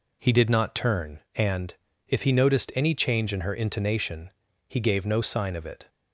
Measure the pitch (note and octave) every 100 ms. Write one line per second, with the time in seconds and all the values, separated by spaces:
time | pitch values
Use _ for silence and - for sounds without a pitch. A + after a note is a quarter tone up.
0 | _ _ - A#2+ A#2 A2+ A2 - A#2+ G2
1 | D2+ D2 _ - G#2 F#2 F2+ - _ _
2 | _ A#2+ C3+ B2+ C3+ C#3 - - D#3 D#3+
3 | - A2+ G#2+ G2 F2+ G2+ A2 - G2+ A2
4 | - D#2+ F2 _ _ _ _ B2+ G#2+ G2
5 | G2 A2 A2 A2+ G2 F2 D#2+ - - _
6 | _